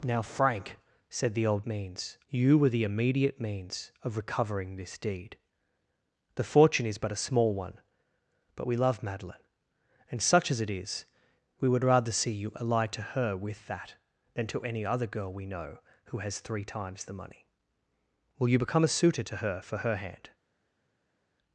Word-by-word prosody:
'Now, 120 -3 0
Frank,' 120 0 0 0.3
said 120 -4 -1
the 115 -1 +1
old 105 -2 +1
means, 100 -4 -6
'you 135 +2 +6
were 140 -2 +6
the 120 -2 +1
immediate 130 +7 +1
means 100 -4 -6
of 125 -3 -5
recovering 100 -3 -3
this 95 -1 -11
deed. 95 -5 -6 1.0
The - - -1
fortune 150 -5 +7
is 105 -1 -3
but 110 -1 -3
a 105 - -2
small 115 -5 +3
one; 95 -2 -8 0.7
but - - -7
we 120 -1 0
love 130 -3 +2
Madeline; 95 -3 -9 0.7
and 120 -4 -4
such 175 - +6
as 125 - 0
it 110 -1 -2
is, 95 0 -5 0.6
we 130 - +2
would 125 0 +3
rather 125 -3 +5
see 115 +3 +2
you 105 +1 -6
allied 115 -2 0
to 110 - -5
her 110 -2 -2
with 105 +2 -9
that, - - -9 0.4
than 120 - -2
to - - -4
any 115 -4 -4
other 120 +1 0
girl 100 -2 -6
we 95 0 -9
know 85 -7 -9 0.3
who - - -7
has 105 0 -5
three 110 -3 -6
times 95 -3 -8
the 95 - -11
money. 95 - -15 0.9
Will 125 - +2
you 125 +1 +5
become 160 +6 +3
a 160 - +4
suitor 170 -9 +4
to - - -8
her - - -3
for - - -6
her - - 0
hand? - - -11
110 Hz, 180 wpm, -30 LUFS, 100-125 Hz, 1.0 s, fortune